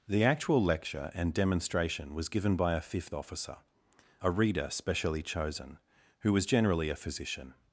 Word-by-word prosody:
The 105 +1 +3
actual 140 0 +5
lecture 80 -3 -1
and 85 0 -1
demonstration 85 -4 0
was 80 +1 -3
given 100 +1 +1
by 85 -1 +2
a 80 - 0
fifth 80 - -6
officer, - - -6 0.6
a 90 - +3
"reader" 105 +1 +2
specially 80 -1 -1
chosen, 75 -3 -5 0.4
who 105 - +3
was 100 -2 +4
generally 100 - +3
a 75 - -3
physician. 65 0 -7
90 Hz, 155 wpm, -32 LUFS, 80-105 Hz, 0.6 s, actual